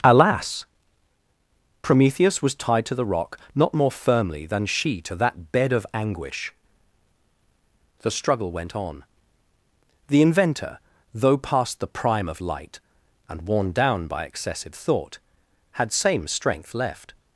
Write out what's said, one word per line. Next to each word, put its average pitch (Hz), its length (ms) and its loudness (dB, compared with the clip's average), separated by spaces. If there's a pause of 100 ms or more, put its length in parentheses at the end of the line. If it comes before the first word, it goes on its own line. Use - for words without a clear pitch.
Alas! 147 600 6 (1160)
Prometheus 139 600 4
was 139 140 0
tied 113 320 0
to 131 80 -4
the 123 100 -2
rock 87 340 -4 (140)
not 143 200 2
more 143 180 2
firmly 92 540 0
than 104 200 -4
she 104 360 -4
to - 140 -10
that 87 360 -4
bed 127 200 2
of 117 220 0
anguish! 98 600 -6 (1500)
The 104 100 -2
struggle 110 400 -2
went 85 240 -10
on. 82 280 -8 (1040)
The 143 140 4
inventor, 160 580 2 (340)
though 135 240 4
past 135 420 -2
the 98 80 -6
prime 110 400 -2
of 78 140 -10
light, 78 380 -8 (500)
and 82 140 -12
worn 98 280 0
down 107 360 0
by 76 180 -8
excessive - 480 -10
thought, - 460 -4 (540)
had 113 200 -4
same 135 340 0
strength - 460 -4
left. - 400 -8 (220)